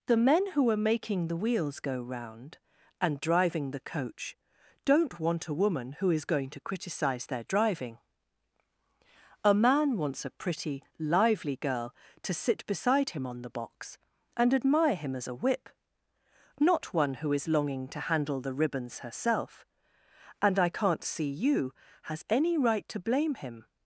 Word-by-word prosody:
The 235 - +5
men 320 +12 +4
who 280 -4 +4
are 215 0 +2
making 210 -6 0
the 170 - -3
wheels 170 - -1
go 130 -3 -3
round 120 +3 -10 0.4
and 160 -6 0
driving 165 -2 +2
the 140 +1 -6
coach 135 -2 -6 0.5
don't 280 - +3
want 165 +1 -1
a 155 - -3
woman 150 -7 0
who 190 -1 +2
is 155 -4 +1
going 140 -5 0
to - - -11
criticise 155 -9 -3
their 125 -4 -4
driving. 175 - 0 1.4
A 205 -1 +7
man 255 +5 +4
wants 145 -6 -3
a 140 - -8
pretty, 155 -5 -4
lively 170 -1 +2
girl 125 -4 -3 0.3
to 185 - -2
sit 230 +6 -1
beside 255 +8 +2
him 135 -6 -5
on 125 -1 -8
the 125 - -9
box, 115 0 -10 0.4
and 245 +2 +4
admire 285 +1 +4
him 145 -6 -5
as 125 - -6
a 125 - -6
whip, 255 - -1 0.9
not 315 - +3
one 145 -4 +1
who 150 -2 -1
is 145 +1 0
longing 145 -4 0
to 150 0 -6
handle 145 -4 0
the 135 0 -4
ribbons 135 -4 -2
herself, 225 - -3 0.7
and 200 -2 +4
I 180 -2 +5
can't 180 -2 0
see 150 -3 -2
you 140 - 0 0.3
has 155 +1 -7
any 315 +10 +3
right 230 -7 +2
to - - -5
blame 275 - +1
him?" 115 - -11
165 Hz, 165 wpm, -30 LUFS, 135-225 Hz, 1.4 s, A